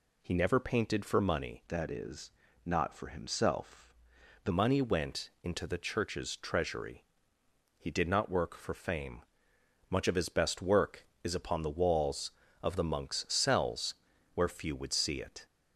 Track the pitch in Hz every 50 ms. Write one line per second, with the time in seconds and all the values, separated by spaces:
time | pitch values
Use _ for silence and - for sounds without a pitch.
0 | _ _ _ _ _ - 92 87 87 95 131 127 - - - 120 110 - 110 104
1 | 101 - - 107 104 92 82 71 67 60 60 - _ - 87 85 80 - - 57
2 | 50 52 71 73 - - _ _ _ _ _ _ _ 85 87 82 73 - - -
3 | - 58 78 62 55 - - - 117 92 71 - - - - - - - _ -
4 | - _ _ - - - - - _ - 90 87 104 123 139 139 135 113 98 82
5 | 71 69 - - - - _ _ - 90 85 - 90 76 87 87 - - - 110
6 | 98 - - 73 65 - - - - - - 90 82 - - 60 53 55 62 -
7 | _ _ _ _ _ _ _ _ _ _ _ _ _ _ _ _ - 85 78 92
8 | 85 85 95 104 110 - 90 90 85 - - - - - 90 - - - 90 76
9 | 69 67 60 60 - _ _ _ _ _ _ _ _ _ _ _ _ _ 92 92
10 | - 110 90 90 85 - _ 87 82 78 - - 92 90 101 98 85 - - -
11 | - _ _ _ - 87 87 87 - - 87 82 78 76 73 82 90 90 82 78
12 | 73 69 69 - - - _ _ _ _ _ _ - 85 92 95 85 80 73 71
13 | 67 - - - - - - - - 139 127 95 71 60 58 - - - - _
14 | _ _ _ _ _ _ _ - 87 85 - - - 80 71 65 67 67 - -
15 | - - 73 64 55 - _ - - _ _ _ _ _ _